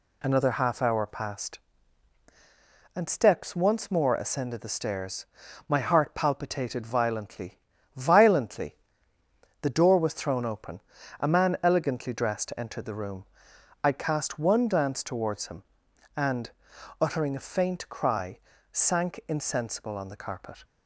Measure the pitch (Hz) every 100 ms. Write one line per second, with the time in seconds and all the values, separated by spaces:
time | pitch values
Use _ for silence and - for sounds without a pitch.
0 | _ _ 139 135 127 120 127 117 123 110
1 | 104 - 107 101 - - _ _ _ _
2 | _ _ _ _ _ _ _ _ _ -
3 | 170 - 220 170 - 175 185 220 - 180
4 | 139 117 - - 123 117 110 - 117 98
5 | 92 - - _ - - - 147 120 165
6 | 143 - 147 139 131 - 123 123 113 123
7 | 117 110 104 - 90 _ _ _ _ 135
8 | 131 180 220 170 110 - 78 _ _ _
9 | _ _ _ _ _ _ 147 143 175 185
10 | 160 - 151 127 120 107 - - _ -
11 | - - 147 175 185 180 175 180 147 123
12 | - 117 113 107 - - 113 - 110 104
13 | 101 95 - _ - - _ _ 147 139
14 | - 156 - - 160 226 240 180 139 135
15 | - 120 110 104 - 85 _ _ _ _
16 | _ - 139 127 117 _ _ - - -
17 | 156 165 147 135 - - 185 180 - -
18 | 135 107 92 107 _ _ _ - - 175
19 | 175 - - 151 - 131 113 - 110 104
20 | 98 101 - 92 - - - _